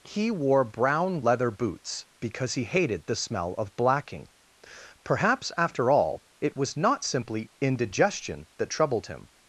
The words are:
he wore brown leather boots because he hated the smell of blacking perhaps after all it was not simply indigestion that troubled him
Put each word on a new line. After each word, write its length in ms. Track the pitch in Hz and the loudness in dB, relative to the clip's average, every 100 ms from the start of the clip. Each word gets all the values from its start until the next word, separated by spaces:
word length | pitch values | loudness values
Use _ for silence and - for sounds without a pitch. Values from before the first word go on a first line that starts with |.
he 280 | - 208 220 | -6 -2 0
wore 320 | 196 139 135 | 0 4 4
brown 600 | 120 107 131 151 190 175 | 4 2 2 2 0 2
leather 300 | 117 120 123 | 2 4 2
boots 540 | 104 117 - - - - _ | 0 -4 -4 -10 -12 -14 _
because 320 | 117 - 127 | -8 -4 -4
he 100 | - | -4
hated 440 | 117 185 156 92 - | 0 0 0 -2 -4
the 100 | 113 | -6
smell 400 | - 107 87 - | -4 -4 -4 -4
of 180 | 104 - | -6 2
blacking 520 | 123 139 - 82 - _ _ _ - - - - | 2 2 -2 -16 -16 _ _ _ -20 -20 -20 -20
perhaps 480 | - 131 196 254 - - | -2 0 2 0 -2 -2
after 320 | 170 - 123 | -2 0 4
all 320 | 139 82 - _ _ | 4 2 -4 _ _
it 160 | 151 - | -4 -2
was 200 | 139 139 | -4 0
not 280 | 202 285 | 0 0
simply 480 | - 131 113 110 110 _ | -2 -4 -4 -6 -6 _
indigestion 880 | 135 127 113 95 196 - - 73 76 - | 0 0 -2 2 2 2 -8 -10 -12 -6
that 120 | 107 | -6
troubled 380 | - 156 113 - | 0 0 0 -4
him 220 | 67 - _ | -14 -14 _